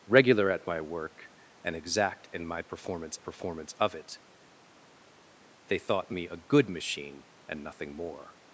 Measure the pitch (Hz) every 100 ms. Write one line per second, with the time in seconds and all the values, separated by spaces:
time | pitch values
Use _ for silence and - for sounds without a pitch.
0 | - 123 131 107 98 90 - 82 78 85
1 | 78 - - - - - 87 82 80 104
2 | 98 - - 90 82 82 - 90 - 87
3 | 80 - - - 92 82 76 - 107 80
4 | - - - - - - - - - -
5 | - - - - - - - 95 - 98
6 | - 90 85 85 - 143 107 85 - -
7 | 71 69 - - - 76 76 - 76 73
8 | 85 73 - - -